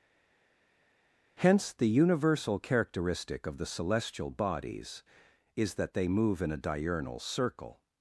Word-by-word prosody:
Hence 190 +2 +5
the 120 - 0
universal 155 - +4
characteristic 90 -1 -2
of 75 -3 -7
the - - -5
celestial 70 - -3
bodies 65 - -5 0.5
is - - -1
that - - -3
they 90 -1 -1
move 100 -1 +2
in 80 - -1
a 75 - -4
diurnal 75 -3 -4
circle. - - -4
90 Hz, 120 wpm, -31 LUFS, -, 0.5 s, Hence